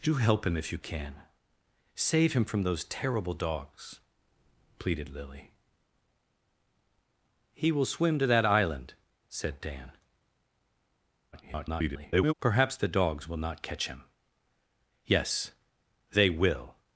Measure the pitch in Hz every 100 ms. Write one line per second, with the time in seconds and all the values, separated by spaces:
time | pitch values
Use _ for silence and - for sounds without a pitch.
0 | 160 143 113 107 92 82 - 85 - 80
1 | 73 69 - _ _ _ _ _ _ -
2 | - 160 160 127 107 104 92 85 - -
3 | 135 117 90 82 85 78 69 - - -
4 | _ _ _ _ _ _ _ _ 95 76
5 | 73 71 69 69 - _ _ _ _ _
6 | _ _ _ _ _ _ _ _ _ _
7 | _ _ _ _ _ - 160 147 131 -
8 | 170 151 131 117 110 104 90 69 64 -
9 | _ _ _ - 80 69 80 69 67 -
10 | _ _ _ _ _ _ _ _ _ _
11 | _ _ _ - - 76 73 80 80 -
12 | - - 151 151 123 107 131 - 95 95
13 | 87 76 76 82 80 78 - 73 - 65
14 | - _ _ _ _ _ _ _ _ _
15 | - 92 - - - _ _ _ _ _
16 | _ 104 98 80 92 67 71 - _